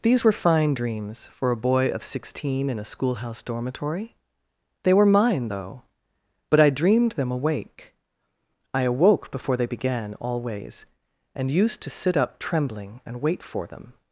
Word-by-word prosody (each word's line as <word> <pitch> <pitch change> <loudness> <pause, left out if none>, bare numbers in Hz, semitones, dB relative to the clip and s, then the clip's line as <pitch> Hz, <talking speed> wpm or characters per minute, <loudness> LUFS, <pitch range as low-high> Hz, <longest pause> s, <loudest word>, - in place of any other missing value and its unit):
These 240 +1 +4
were 220 - +7
fine 160 -6 +3
dreams 115 -3 -5
for 125 -2 -1
a 120 - -1
boy 130 +3 +2
of - - -5
sixteen 135 -1 -4
in 115 -4 -4
a 105 - -8
schoolhouse 120 -3 -4
dormitory. 145 - -5 0.7
They 185 -1 +5
were 200 0 +7
mine, 185 - +1
though: 100 +4 -8 0.7
but 155 - +7
I 150 -1 +9
dreamed 210 - +3
them 130 -5 -2
awake. 145 +4 -4 0.8
I 130 - +2
awoke 155 +10 +4
before 130 -1 -2
they 120 - +1
began, 120 -3 -4
always, 120 -4 -6 0.5
and 130 0 -3
used 205 +9 +1
to - - -6
sit 180 -2 0
up - - 0
trembling 120 - -4
and 120 +3 -9
wait 160 +4 0
for - - -7
them. - - -17
130 Hz, 160 wpm, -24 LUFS, 120-165 Hz, 0.8 s, I